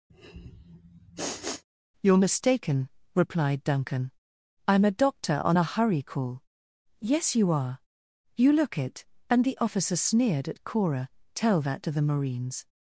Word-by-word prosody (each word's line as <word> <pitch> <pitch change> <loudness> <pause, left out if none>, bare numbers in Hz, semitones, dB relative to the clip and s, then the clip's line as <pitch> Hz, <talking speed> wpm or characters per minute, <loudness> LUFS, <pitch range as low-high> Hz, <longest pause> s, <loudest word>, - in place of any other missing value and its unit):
"You're 190 -2 +6
mistaken," 185 - +2 0.2
replied 150 -6 0
Duncan. 135 -3 -2 0.6
"I'm 195 +1 +6
a 210 - +4
doctor 195 - 0
on 170 - +3
a 175 - +5
hurry 200 -3 0
call" 130 -1 -7 0.6
"Yes, 275 +4 +1
you 200 -7 +4
are! 130 -3 -2 0.6
You 260 +4 +6
look 295 - +1
it!" 130 -2 -6 0.2
and 245 0 +5
the 265 0 -2
officer 195 -6 0
sneered 210 - +2
at - - -9
Cora. 145 - -2 0.2
"Tell 215 -8 +2
that 135 -1 -4
to 165 - -3
the 150 0 -1
marines!" 130 -4 -3
170 Hz, 130 wpm, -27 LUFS, 135-225 Hz, 0.6 s, You're